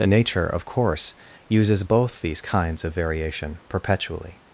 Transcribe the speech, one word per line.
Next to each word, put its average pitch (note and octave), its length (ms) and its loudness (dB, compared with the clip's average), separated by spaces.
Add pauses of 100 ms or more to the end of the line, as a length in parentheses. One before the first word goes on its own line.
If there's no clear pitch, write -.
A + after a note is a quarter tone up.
Nature, G2 380 4
of E2+ 200 -4
course, G#2 480 0 (340)
uses G#2+ 360 4
both A2+ 400 0
these D#2+ 200 -4
kinds E2 420 -2
of E2 100 -4
variation D#2+ 640 -4 (100)
perpetually. - 680 -4 (140)